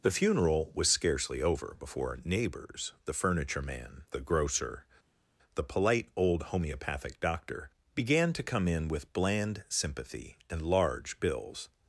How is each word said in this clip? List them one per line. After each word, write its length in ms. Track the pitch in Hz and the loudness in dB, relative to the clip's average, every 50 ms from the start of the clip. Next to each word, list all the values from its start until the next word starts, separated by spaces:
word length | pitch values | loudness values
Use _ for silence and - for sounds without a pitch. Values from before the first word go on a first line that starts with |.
| - | 2
The 80 | 98 | 0
funeral 600 | 92 - 185 214 208 139 90 80 78 78 67 - - | 2 4 2 2 4 4 4 4 4 2 0 -2 -2
was 160 | - - - | 0 2 2
scarcely 540 | - - - 85 71 64 - - 65 64 73 | 2 4 4 2 2 2 -2 -6 -4 0 2
over 320 | 85 80 - - - - - | 2 2 0 -4 -12 -12 -12
before 380 | - 67 - 64 65 62 62 60 - | -14 -10 -4 -4 -4 -4 -4 -6 -4
neighbors 720 | 82 90 107 120 98 - - - - - - - - - _ _ | -2 -2 0 -2 -2 -4 -8 -14 -14 -10 -10 -10 -10 -10 _ _
the 80 | - - | -6 -4
furniture 480 | - - 92 90 82 71 67 - 71 | 0 2 2 2 2 0 -2 -4 -4
man, 440 | 69 69 65 62 60 - - - - _ | -4 -6 -8 -8 -10 -14 -16 -18 -12 _
the 120 | - 69 | -8 -8
grocer, 680 | 65 - 85 78 73 71 - - - 58 - - - _ _ _ _ _ _ _ _ _ _ _ _ _ _ | 0 2 2 2 4 2 0 -2 -4 -4 -8 -12 -16 _ _ _ _ _ _ _ _ _ _ _ _ _ _
the 100 | - - | -4 -4
polite 440 | - - 95 98 107 120 117 110 _ _ | 0 2 4 4 4 4 2 0 _ _
old 280 | 92 92 92 87 82 - | 4 4 4 4 2 0
homeopathic 760 | - - 90 85 73 67 65 - - 73 71 - 65 - _ | -2 0 0 0 0 -4 -4 -4 -4 -4 -4 -6 -10 -6 _
doctor 520 | - 82 82 85 _ - - - - - _ _ _ _ _ | 0 0 0 -2 _ -8 -8 -8 -10 -14 _ _ _ _ _
began 380 | - 123 110 147 160 170 170 | -4 2 4 4 4 4 2
to 100 | 160 - | 0 -2
come 240 | - - 123 107 92 | -4 -2 0 2 2
in 220 | 87 82 80 80 78 | 2 2 2 0 -2
with 240 | 78 73 - _ | -2 -4 -4 _
bland 520 | _ 92 92 98 104 107 104 107 107 104 - _ | _ 0 2 2 2 2 0 -2 -4 -6 -8 _
sympathy 680 | - - - 80 69 - 60 - - 58 57 - - _ - _ | -2 -2 -2 -2 -4 -6 -10 -10 -10 -12 -12 -14 -18 _ -10 _
and 140 | 82 82 | -6 -4
large 580 | 78 82 90 95 90 71 62 - 71 - - _ | 0 2 4 4 4 4 0 -2 -8 -12 -6 _
bills. 480 | - 87 71 57 50 - - - - - _ _ _ | 0 0 0 -2 -6 -10 -12 -12 -14 -14 _ _ _